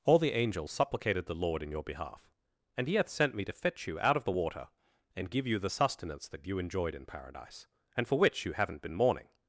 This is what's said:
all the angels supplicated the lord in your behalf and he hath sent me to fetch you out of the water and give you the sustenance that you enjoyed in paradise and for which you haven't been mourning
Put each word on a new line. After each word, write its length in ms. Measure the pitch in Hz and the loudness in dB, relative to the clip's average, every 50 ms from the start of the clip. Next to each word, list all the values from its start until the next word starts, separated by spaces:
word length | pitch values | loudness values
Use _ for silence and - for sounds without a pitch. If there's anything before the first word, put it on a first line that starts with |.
| _ | _
all 160 | 147 151 165 | 8 6 8
the 140 | 160 139 - | 6 4 2
angels 380 | 117 120 113 95 87 76 - | 2 0 0 0 -2 -6 -6
supplicated 540 | - - 147 - - 120 - 113 98 90 85 | 0 0 0 0 0 -2 0 0 0 0 0
the 100 | - 85 | -4 -4
lord 280 | 82 90 85 80 78 78 | 0 0 0 0 -2 -4
in 80 | 76 | -4
your 120 | 76 78 73 | -6 -6 -6
behalf 480 | - 73 76 78 69 - - _ _ _ _ _ _ _ _ _ _ _ | -6 -8 -8 -8 -10 -10 -16 _ _ _ _ _ _ _ _ _ _ _
and 100 | - 127 | -6 -2
he 80 | 139 190 | 0 0
hath 140 | 220 175 - | 0 0 0
sent 260 | - - 151 139 120 | 2 2 2 2 2
me 80 | 104 95 | -4 -6
to 80 | - - | -6 -8
fetch 340 | - - 180 - - - | -2 -4 -4 -2 -2 -8
you 120 | - 82 - | -8 -4 0
out 160 | - 123 147 | 2 2 2
of 80 | 147 - | 2 0
the 80 | - | 0
water 380 | 90 92 85 80 - 67 64 - _ _ _ _ _ _ _ _ _ | 0 0 0 -2 -4 -6 -12 -12 _ _ _ _ _ _ _ _ _
and 140 | 95 90 87 | -8 -8 -2
give 180 | - 131 135 | -2 -2 0
you 100 | 123 110 | 0 0
the 120 | 104 92 95 | 0 0 -2
sustenance 580 | - - 143 139 - - - 85 76 69 - | 2 2 2 2 2 -4 -8 -8 -8 -8 -10
that 180 | - - 78 71 | -14 -14 -10 -6
you 140 | 90 98 92 | -2 -2 -2
enjoyed 340 | 90 87 90 95 87 82 69 | -2 -2 -2 -2 -2 -2 -4
in 120 | 69 67 | -6 -12
paradise 600 | - - 76 65 65 - - - - - - - _ _ _ _ _ _ | -12 -12 -12 -12 -12 -14 -14 -14 -14 -18 -20 -20 _ _ _ _ _ _
and 120 | - 120 | -4 0
for 120 | - 139 147 | 0 2 4
which 260 | 196 - - - - | 4 4 2 0 -6
you 60 | 92 | -4
haven't 300 | 78 - 101 87 80 73 | 0 0 0 0 0 -8
been 120 | - 82 80 | -8 -8 2
mourning 360 | 92 120 127 101 - - _ _ _ _ | 4 4 4 4 2 -6 _ _ _ _